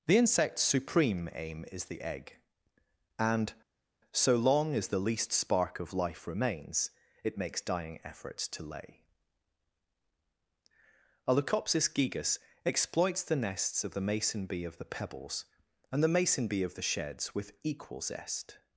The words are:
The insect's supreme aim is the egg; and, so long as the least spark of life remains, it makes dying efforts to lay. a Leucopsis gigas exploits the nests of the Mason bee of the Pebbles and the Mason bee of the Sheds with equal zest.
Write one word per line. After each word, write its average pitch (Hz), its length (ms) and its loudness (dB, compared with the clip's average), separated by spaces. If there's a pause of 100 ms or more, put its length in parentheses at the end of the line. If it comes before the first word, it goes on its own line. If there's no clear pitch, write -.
The 185 100 8
insect's 214 440 4
supreme 123 720 2
aim 80 380 -6
is 92 140 -6
the - 160 -8
egg; 71 380 -8 (800)
and, 113 340 2 (580)
so - 240 6
long 143 380 4
as 107 140 0
the 98 100 0
least 107 340 0
spark - 480 0
of 85 120 -6
life 87 340 -2
remains, 85 640 -2 (320)
it 107 160 -2
makes 90 220 -4
dying 82 420 -4
efforts - 460 -8
to - 140 -10
lay. 76 420 -12 (2250)
a 131 60 6
Leucopsis 151 540 2
gigas - 500 0 (260)
exploits - 580 2
the 160 140 0
nests 104 480 -2
of 95 100 -4
the 98 80 -2
Mason 104 460 0
bee 90 180 -4
of 85 140 -6
the - 60 -10
Pebbles - 600 -8 (460)
and 143 100 2
the 160 60 4
Mason 165 400 2
bee 101 140 0
of 90 120 -2
the - 80 -8
Sheds - 520 -4
with 101 180 -4 (120)
equal 147 360 -6
zest. - 580 -8 (180)